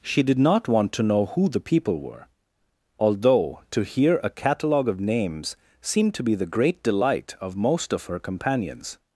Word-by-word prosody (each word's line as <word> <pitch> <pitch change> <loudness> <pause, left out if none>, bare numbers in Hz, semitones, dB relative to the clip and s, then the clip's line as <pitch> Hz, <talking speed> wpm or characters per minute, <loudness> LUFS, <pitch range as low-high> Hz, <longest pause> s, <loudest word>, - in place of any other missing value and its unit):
She 145 - +1
did 135 -1 +2
not 180 - +4
want 110 -3 +2
to 115 - 0
know 105 -1 +2
who 185 +2 +1
the - - -2
people 165 - 0
were; - - -14 0.7
although 105 +4 +3
to 110 - 0
hear 145 - +2
a - - -1
catalogue 145 -1 0
of 95 - -1
names 100 -7 -3 0.3
seemed 215 -1 +1
to - - -5
be 110 -2 +1
the 95 - -3
great 120 - 0
delight 105 -4 0
of 95 -1 -9
most 160 +12 0
of - - -4
her 90 - -7
companions. 95 - -5
115 Hz, 185 wpm, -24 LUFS, 100-145 Hz, 0.7 s, not